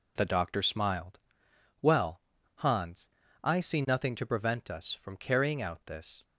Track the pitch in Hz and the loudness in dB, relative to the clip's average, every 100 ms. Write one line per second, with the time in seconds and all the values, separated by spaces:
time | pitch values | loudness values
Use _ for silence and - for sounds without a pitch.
0 | _ - 92 92 87 101 95 107 104 90 | _ -2 2 2 0 0 0 2 0 0
1 | 90 - _ _ _ _ _ _ 151 151 | -6 -18 _ _ _ _ _ _ 4 4
2 | 85 87 _ _ _ - 143 110 85 85 | 2 -6 _ _ _ -2 2 2 -2 -10
3 | - _ _ _ - 180 175 156 131 131 | -20 _ _ _ 0 0 2 0 2 0
4 | 135 117 120 113 113 117 - 82 - - | 0 -4 -2 0 0 -2 -6 -8 -6 -8
5 | - 98 - 127 143 147 95 82 - 78 | -10 -12 0 2 2 -2 -6 -8 -10 -10
6 | - - _ | -8 -8 _